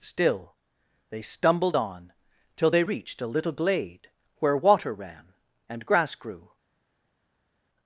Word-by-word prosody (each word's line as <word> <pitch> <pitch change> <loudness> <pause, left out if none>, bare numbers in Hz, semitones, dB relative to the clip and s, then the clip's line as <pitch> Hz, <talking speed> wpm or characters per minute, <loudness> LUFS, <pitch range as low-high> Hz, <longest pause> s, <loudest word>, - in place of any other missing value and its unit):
Still, - - -1 0.6
they 110 - -9
stumbled 165 +8 +2
on 90 -9 -4 0.4
till 160 -1 +3
they 170 +1 +4
reached 190 -7 -5
a 120 - -4
little 155 +6 -3
glade 160 - -3 0.3
where 145 -2 +2
water 200 - +4
ran 90 -3 -16 0.4
and 115 -1 -11
grass - - +2
grew. - - -14
140 Hz, 120 wpm, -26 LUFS, -, 0.6 s, they